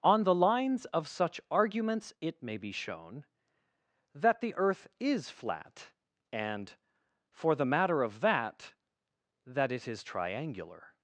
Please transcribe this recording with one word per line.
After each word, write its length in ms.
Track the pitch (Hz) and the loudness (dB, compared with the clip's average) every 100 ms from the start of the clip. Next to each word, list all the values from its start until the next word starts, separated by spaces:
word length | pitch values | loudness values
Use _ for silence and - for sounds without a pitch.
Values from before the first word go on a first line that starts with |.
On 200 | 170 220 | 6 6
the 100 | 190 | 6
lines 520 | 180 180 240 262 262 | 6 6 4 0 -2
of 220 | - 165 151 | -2 -2 -2
such 320 | - 165 - _ | -2 -2 -2 _
arguments 600 | 165 214 214 220 220 - _ | 2 2 0 -2 -4 -6 _
it 200 | 160 - | -8 -6
may 160 | 120 110 | -8 -6
be 140 | 101 | -6
shown 540 | - - 85 82 127 147 _ _ _ _ _ _ _ _ | -8 -8 -10 -10 -16 -18 _ _ _ _ _ _ _ _
that 260 | 147 220 226 | 0 2 2
the 140 | 233 | -4
earth 320 | - 196 185 - _ | 2 2 0 -8 _
is 300 | 269 247 - | -2 -2 -4
flat, 640 | - 113 80 85 - - _ _ _ _ | -8 -6 -6 -10 -20 -20 _ _ _ _
and, 420 | 113 107 104 98 - _ _ _ _ _ | -6 -4 -6 -8 -16 _ _ _ _ _
for 260 | - 160 | -2 0
the 100 | 139 | 2
matter 380 | 131 147 185 160 | 2 2 2 2
of 200 | 120 107 | 0 0
that, 520 | 208 160 113 - - _ _ _ _ _ _ _ 127 | 2 2 -2 -8 -20 _ _ _ _ _ _ _ -6
that 260 | 127 135 | -2 0
it 160 | 123 - | -2 -6
is 140 | 110 | -10
triangular. 960 | - 98 87 104 156 98 82 82 - _ | -8 -4 -4 -4 -6 -8 -12 -14 -20 _